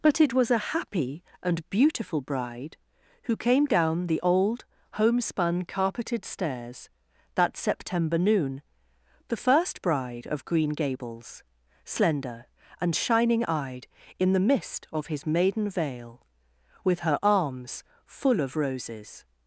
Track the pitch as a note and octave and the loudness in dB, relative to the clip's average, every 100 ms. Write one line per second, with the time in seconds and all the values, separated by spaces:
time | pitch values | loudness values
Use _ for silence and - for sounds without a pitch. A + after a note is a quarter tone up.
0 | D4+ - D4 B3+ A#3+ A#3 - E4+ - F#3+ | 2 4 2 4 2 0 0 -6 -2 -2
1 | B2+ D3+ _ - F3+ E3 - G3 D4 - | -2 -6 _ -8 -2 -2 -2 2 2 2
2 | G#3 D#3 C3 C#3 B2 A#2+ D3 - _ _ | -4 -4 -2 -4 -4 -8 -12 -14 _ _
3 | _ _ - A3+ A#3+ C4 D4 F#3 D#3+ E3 | _ _ -4 -2 2 2 4 2 2 0
4 | F3 D#3+ F3+ F#3 G3 A#3+ - _ _ - | 0 0 2 2 2 -2 -12 _ _ 0
5 | A3 A#3+ - - E3+ F3 F3 - F#3+ F#3 | 2 2 -2 -2 0 0 -4 -2 -2 -2
6 | A3+ A#3 - - E3 B2+ A#2+ B2 - _ | -4 -6 -6 -4 -4 -4 -8 -14 -20 _
7 | _ _ _ - F3 - - - - F3 | _ _ _ 0 0 0 -4 -4 -2 -2
8 | E3 E3 F#3 G#3+ C#3 C3+ _ _ _ _ | 0 2 4 2 0 -6 _ _ _ _
9 | _ _ _ A3 - C#4+ F4+ - F#3 C#3+ | _ _ _ -2 2 2 2 -4 -2 -2
10 | B2 A#2+ - C#3+ - E3+ D3+ D3 C#3+ C3 | -2 -10 -6 -6 0 0 0 0 -2 -4
11 | A#2+ A#2 - - _ _ _ _ - - | -8 -12 -16 -20 _ _ _ _ -10 0
12 | F#3 D3+ C3 A#2 - _ - - F3 D#3+ | 2 2 -4 -10 -16 _ -20 -2 -2 0
13 | - A3+ A#3 A#3 - D#3 C3+ B2+ - _ | 2 2 4 2 0 -2 -2 -8 -14 _
14 | - - F#3 F#3+ G3 C4+ - - - D#3 | -20 0 2 4 4 2 0 -10 -4 -6
15 | - D3+ D#3 E3 F#3 G#3 G#3 F3+ D3+ B2 | -4 -4 0 2 2 2 -2 -2 -4 -6
16 | A#2+ A#2+ _ _ _ _ _ _ F#3 F3 | -12 -18 _ _ _ _ _ _ 0 2
17 | E3+ D3 G3+ G#3 D3 B2+ B2 - _ _ | 2 2 4 4 2 -4 -10 -14 _ _
18 | _ - C4+ G#3+ C3+ D#3 C#3 C3 - A2 | _ 0 2 4 2 0 0 -2 -6 -10
19 | G#2 - _ _ | -12 -18 _ _